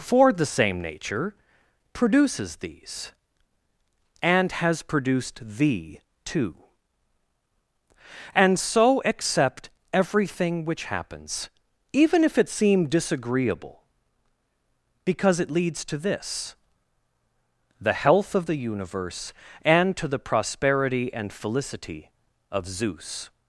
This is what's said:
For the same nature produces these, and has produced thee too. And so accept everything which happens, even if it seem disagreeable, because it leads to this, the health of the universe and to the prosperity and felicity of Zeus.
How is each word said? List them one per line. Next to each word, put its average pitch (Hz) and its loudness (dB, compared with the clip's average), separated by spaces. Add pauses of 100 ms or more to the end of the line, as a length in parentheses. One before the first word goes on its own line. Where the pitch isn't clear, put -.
For 262 6
the 165 0
same 95 0
nature 101 -6 (580)
produces 233 2
these, - -12 (1080)
and 180 2
has 170 -2
produced 131 -2 (160)
thee 101 -2 (240)
too. 110 -4 (1800)
And 190 6
so 240 4
accept - 0 (240)
everything 175 0
which 160 -6
happens, 78 -8 (420)
even 320 4
if - 2
it 143 2
seem 196 2
disagreeable, 123 -2 (1200)
because 185 2
it 175 -4
leads 170 -2
to 151 -8
this, - -6 (1200)
the 104 0
health 180 2
of 180 -2
the 160 -4
universe 98 -8 (300)
and 175 4
to 156 -6
the 135 -4
prosperity 127 0
and 104 -6
felicity 107 -8 (400)
of 95 -4
Zeus. 92 -6 (180)